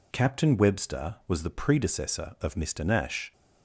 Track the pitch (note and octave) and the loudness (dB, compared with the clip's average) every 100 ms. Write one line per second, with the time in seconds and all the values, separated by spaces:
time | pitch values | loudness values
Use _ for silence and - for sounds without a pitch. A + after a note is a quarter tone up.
0 | _ - B2 - D#3 A2 G#2 G2 - C2 | _ 0 0 4 2 6 4 4 -6 -6
1 | D2+ - - E2 E2 - - D3 G2+ - | -6 -10 -4 -2 -2 -4 0 2 0 -4
2 | D2 - D#2 - E2 - D2+ - D#2 A2 | -6 -6 -10 -6 -4 -4 -6 -4 0 0
3 | C2 - - _ _ _ | 0 -8 -10 _ _ _